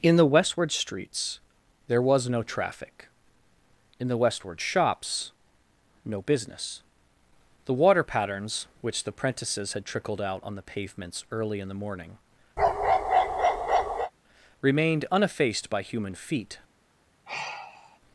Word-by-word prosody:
In 165 0 +8
the 170 -1 +9
Westward 160 +2 +5
streets - - -2 0.5
there 120 0 +4
was 130 0 +4
no 120 -2 0
traffic; - - -7 0.9
in 125 - -3
the 125 -1 0
Westward 100 -8 0
shops, - - +1 0.7
no 100 -3 -6
business. 145 -8 -2 0.9
The 130 - +1
water 170 +4 +7
patterns 100 -3 -2 0.2
which - - -2
the - - -6
'Prentices 100 0 -2
had 100 - -7
trickled 105 -1 -5
out 95 -3 -4
on 100 - -10
the 95 - -13
pavements 100 -3 -9
early 110 -2 -3
in 95 - -8
the 95 +1 -9
morning, 95 -5 -9 2.4
remained 150 +2 +4
uneffaced 185 - +2
by - - -1
human 100 -6 -6
feet. - - -6
110 Hz, 115 wpm, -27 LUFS, 100-140 Hz, 2.4 s, the